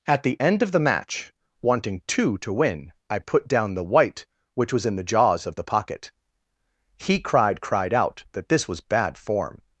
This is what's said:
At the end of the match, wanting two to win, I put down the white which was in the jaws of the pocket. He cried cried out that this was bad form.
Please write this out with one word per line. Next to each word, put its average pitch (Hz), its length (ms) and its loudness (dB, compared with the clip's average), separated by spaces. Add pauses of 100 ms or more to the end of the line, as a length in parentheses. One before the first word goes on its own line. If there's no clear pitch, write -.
At 143 160 2
the - 180 0
end 196 220 2
of 202 80 -2
the 180 80 2
match, - 520 -2 (300)
wanting 110 460 0
two 131 320 0
to - 120 -8
win, 95 400 -2 (160)
I 104 120 -2
put - 280 -2
down 110 280 0
the 92 80 -4
white 110 420 2 (300)
which 123 180 0
was 120 100 0
in 110 120 0
the 95 80 -4
jaws 104 420 2
of 85 80 -6
the - 160 -10
pocket. - 420 -4 (840)
He 196 220 0
cried 107 420 2
cried 95 320 -2
out 113 380 0
that - 180 -8
this 156 180 2
was 87 140 -8
bad 107 340 -2
form. 101 460 -4 (200)